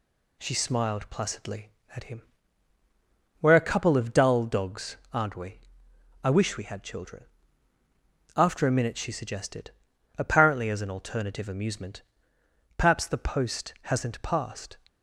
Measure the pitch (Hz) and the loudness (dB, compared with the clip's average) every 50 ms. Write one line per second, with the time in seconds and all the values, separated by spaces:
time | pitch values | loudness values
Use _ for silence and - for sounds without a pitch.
0 | _ _ _ _ _ _ _ _ - - 127 - - - 131 117 117 110 104 104 | _ _ _ _ _ _ _ _ -8 -4 -4 -4 -2 0 0 0 0 0 -2 -4
1 | - - - - 110 - - - _ - 104 107 104 - _ _ _ _ - 123 | -8 -10 -8 -8 -6 -6 -8 -10 _ -10 -10 -10 -12 -18 _ _ _ _ -14 -14
2 | - - 117 117 _ _ _ _ _ _ _ _ _ _ _ _ _ _ _ _ | -12 -12 -14 -16 _ _ _ _ _ _ _ _ _ _ _ _ _ _ _ _
3 | _ _ _ _ _ _ _ _ - 151 165 165 160 - - 196 - 180 147 131 | _ _ _ _ _ _ _ _ 6 8 8 6 6 4 -2 2 4 4 4 4
4 | 113 117 - 151 135 131 127 120 117 113 - 101 95 92 104 104 - - - - | 2 4 4 6 6 6 6 4 2 0 0 -2 -2 -2 -8 -12 -12 -14 -14 -16
5 | _ _ - 120 110 101 - - 90 95 - - - - - - - - - _ | _ _ -4 -4 -4 -4 -6 -8 -12 -12 -12 -18 -20 -20 -20 -20 -20 -20 -20 _
6 | _ _ _ _ - 135 139 185 196 - - - 104 - 107 101 - - - 90 | _ _ _ _ 0 4 4 4 4 2 -2 -8 -10 -10 -12 -12 -12 -10 -10 -10
7 | 90 - - - - _ _ _ _ _ _ _ _ _ _ _ _ _ _ _ | -10 -12 -16 -18 -20 _ _ _ _ _ _ _ _ _ _ _ _ _ _ _
8 | _ _ _ _ _ _ _ - 165 180 - - 151 135 131 131 120 117 - - | _ _ _ _ _ _ _ 4 4 4 4 2 2 4 4 2 2 0 -4 -6
9 | - - 107 - 117 - 107 95 - - - 85 - - _ _ _ _ _ _ | -8 -8 -8 -10 -8 -8 -8 -8 -8 -10 -12 -12 -14 -14 _ _ _ _ _ _
10 | _ _ _ - 143 - - 160 156 156 143 123 113 110 107 101 107 98 95 95 | _ _ _ -6 -4 2 6 6 8 6 6 2 -2 -2 -2 -2 -4 -6 -6 -8
11 | - - - 117 104 101 95 - 101 110 95 95 104 113 104 - 92 92 104 - | -8 -6 -4 -4 -4 -4 -6 -6 -8 -6 -6 -4 -4 -4 -4 -6 -10 -12 -12 -14
12 | _ _ _ _ _ _ _ _ _ _ _ _ _ _ _ - - 170 160 - | _ _ _ _ _ _ _ _ _ _ _ _ _ _ _ 4 4 4 4 4
13 | - - - 131 _ - - 147 127 120 - - - - - - - - 135 - | 0 -6 -6 -4 _ -4 -2 -2 -2 -2 -4 -8 -10 -14 -18 -16 -4 -4 -2 -2
14 | - 120 107 - - - 175 156 123 110 - - - - - - _ _ _ _ | -2 -6 -8 -8 -4 -2 -2 -2 -2 -4 -10 -14 -16 -16 -18 -20 _ _ _ _